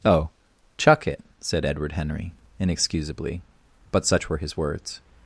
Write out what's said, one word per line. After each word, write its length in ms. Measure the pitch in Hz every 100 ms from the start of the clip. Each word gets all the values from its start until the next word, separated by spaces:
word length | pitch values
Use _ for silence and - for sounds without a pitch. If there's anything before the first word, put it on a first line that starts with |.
"Oh! 260 | - 82 78 _ _ _ _ -
chuck 300 | - 151 -
it!" 160 | 69 - _
said 260 | - 82
Edward 280 | 73 73 73
Henry, 400 | - 76 76 87 - _ -
inexcusably 840 | 92 82 - 82 76 73 69 85 - _ _ _ -
but 140 | 95
such 240 | - 90 -
were 80 | 80
his 180 | 76 -
words. 440 | 76 76 - - _ _